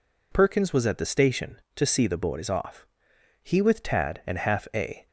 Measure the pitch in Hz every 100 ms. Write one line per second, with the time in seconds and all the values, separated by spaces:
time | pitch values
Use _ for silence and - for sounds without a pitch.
0 | _ _ _ - 196 208 196 139 113 92
1 | 82 - 139 - - 120 _ - 143 -
2 | 110 85 87 71 90 92 - - _ _
3 | _ _ _ _ - 180 208 220 - 107
4 | 73 - - 92 - 101 - 110 71 -
5 | _